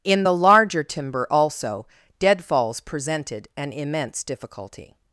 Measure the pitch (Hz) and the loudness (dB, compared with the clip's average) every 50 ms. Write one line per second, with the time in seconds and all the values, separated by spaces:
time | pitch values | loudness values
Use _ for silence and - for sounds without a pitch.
0 | _ 196 196 196 190 185 180 175 175 190 208 220 220 196 - 165 147 - - 160 | _ 2 2 2 4 2 2 4 6 8 8 8 6 4 -2 -4 -4 -4 -8 -8
1 | 139 135 131 127 123 - 143 151 151 151 - - - 113 107 101 110 _ _ _ | -8 -6 -4 -4 -2 2 2 2 2 2 0 -6 -8 -6 -8 -8 -10 _ _ _
2 | _ _ _ _ 185 190 202 180 170 - 156 135 120 110 117 - _ - - 151 | _ _ _ _ 2 2 2 2 0 0 0 0 0 0 -4 -10 _ -10 -10 -8
3 | 131 151 156 156 139 - 120 107 104 - _ - 143 143 113 143 143 143 151 156 | -6 -4 -6 -6 -6 -8 -12 -12 -14 -14 _ -10 -10 -10 -8 -8 -6 -4 -4 -4
4 | 139 110 - - - - 131 - - - - - 98 101 - - 90 85 _ _ | -6 -6 -8 -12 -8 -8 -10 -10 -10 -16 -14 -16 -16 -16 -16 -20 -20 _ _ _
5 | _ _ | _ _